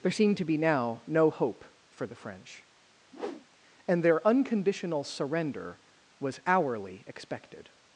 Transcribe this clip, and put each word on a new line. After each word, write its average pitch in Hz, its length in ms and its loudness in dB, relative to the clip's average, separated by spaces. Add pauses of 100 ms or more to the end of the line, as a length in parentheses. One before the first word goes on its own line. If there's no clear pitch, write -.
There 185 100 2
seemed 208 280 4
to 185 80 -2
be 156 120 2
now 135 480 0
no 160 240 6
hope 147 380 0 (240)
for - 160 -8
the 113 100 -12
French, 104 500 -16 (1200)
and 175 160 2
their 165 240 4
unconditional 196 760 0
surrender 131 760 -4 (420)
was 135 260 -6
hourly 120 600 0
expected. - 640 -14 (260)